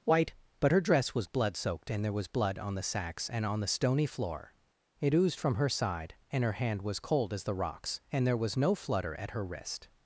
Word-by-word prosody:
White 160 0 +4 0.3
but 140 - +6
her 185 - +8
dress 140 -8 +4
was 120 -8 -1
blood 105 - 0
soaked, - - -3
and 105 -1 -1
there 105 - 0
was 105 -3 -2
blood 95 +2 0
on 100 -2 -5
the 95 - -4
sacks 85 -5 -2
and 115 -2 -2
on 105 0 -1
the 105 - -2
stony 130 +8 +3
floor. 140 - -6 0.5
It 145 +1 +4
oozed 180 0 +4
from 140 -6 +1
her 145 - +3
side, 85 -9 -1 0.2
and 135 -3 +1
her 115 -2 +1
hand 110 -4 -2
was 100 -2 -2
cold 130 -10 0
as 100 - -4
the 105 - -2
rocks, 95 - -3
and 135 -3 +2
there 125 -1 +3
was 115 -3 -1
no 180 +10 +4
flutter 90 - -2
at 100 +4 -7
her 110 -4 -3
wrist. 90 -2 -7
110 Hz, 240 wpm, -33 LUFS, 100-135 Hz, 0.5 s, her